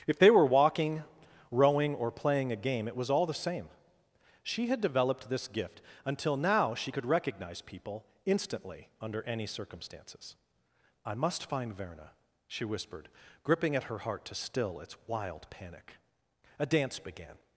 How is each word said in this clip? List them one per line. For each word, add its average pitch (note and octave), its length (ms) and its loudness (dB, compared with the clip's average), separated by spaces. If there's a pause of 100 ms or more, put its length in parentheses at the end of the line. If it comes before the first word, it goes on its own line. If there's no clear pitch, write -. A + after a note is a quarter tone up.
If D3+ 100 0
they G3 140 12
were G3 140 10
walking, D#3 580 4 (480)
rowing C#3+ 440 6
or A#2 160 -2
playing C#3 400 0
a A2 60 -2
game, A2+ 300 -2
it G#2 80 -8
was B2 140 -4
all D3+ 160 4
the D#3+ 80 -4
same. E3 360 -6 (760)
She A#3 240 -4
had A#3+ 140 0
developed C3 480 2
this B2+ 180 -4
gift G#2 340 -6 (240)
until C#3 320 -2
now E3 360 2
she B2+ 180 -6
could B2 160 -6
recognize G#2 560 -2
people - 440 -12 (200)
instantly G#2 640 -4 (120)
under A2 220 -6
any A2+ 240 -4
circumstances. - 880 -14 (680)
"I G#2+ 120 -6
must E3 340 -4
find B2 240 -4
Verna," E2+ 380 -12 (360)
she - 160 -8
whispered, G2 460 -8 (320)
gripping D#3 340 2
at B2+ 100 -2
her G#2+ 140 -6
heart G#2 260 -6
to - 100 -12
still F#2+ 440 -4
its E2+ 160 -14 (120)
wild G2 420 -6
panic. - 460 -16 (640)
A D3 80 -2
dance C#3 320 0
began. E2+ 380 -16 (180)